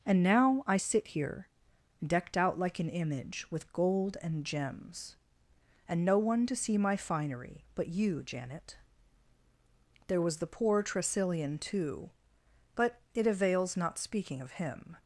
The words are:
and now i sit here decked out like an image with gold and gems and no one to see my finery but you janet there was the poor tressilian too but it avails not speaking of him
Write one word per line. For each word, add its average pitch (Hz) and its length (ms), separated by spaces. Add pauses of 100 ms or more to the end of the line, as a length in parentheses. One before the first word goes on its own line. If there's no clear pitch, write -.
and 190 180
now 254 440
i 196 100
sit - 320
here - 400 (580)
decked 170 320
out 180 200
like 180 220
an 165 100
image 156 600
with - 240
gold 190 480
and 160 240
gems - 720 (720)
and 170 180
no 196 120
one 226 280
to 254 100
see 214 220
my 202 180
finery 147 720 (100)
but 170 140
you 175 340
janet - 540 (1300)
there 180 140
was 170 160
the 165 100
poor 208 340
tressilian 175 800
too 180 500 (680)
but 233 200 (180)
it 226 140
avails 185 480
not 170 220
speaking 147 440
of 131 120
him - 440 (100)